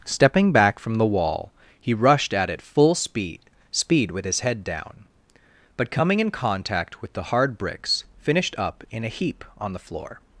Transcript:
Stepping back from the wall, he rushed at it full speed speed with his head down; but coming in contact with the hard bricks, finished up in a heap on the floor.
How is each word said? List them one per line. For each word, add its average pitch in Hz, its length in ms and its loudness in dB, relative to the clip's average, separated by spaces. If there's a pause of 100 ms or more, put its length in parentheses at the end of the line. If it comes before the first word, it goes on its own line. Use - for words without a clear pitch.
Stepping 190 460 4
back 104 280 4
from 113 160 -6
the 110 100 4
wall, 87 480 -2 (260)
he 120 140 -2
rushed 127 400 4
at 95 160 0
it 87 120 -8
full 156 340 4
speed - 460 -6 (320)
speed 127 380 0
with 92 140 -6
his 92 140 -2
head 117 240 -2
down; - 400 -10 (720)
but 120 140 -2
coming 180 280 2
in 220 120 0
contact 95 720 -4
with - 100 -14
the 92 160 -8
hard 127 260 2
bricks, - 480 -4 (160)
finished 175 380 0
up 87 320 -4
in 113 140 -8
a 117 120 -6
heap - 300 -4 (140)
on 101 140 -6
the 90 120 -10
floor. - 340 -10 (220)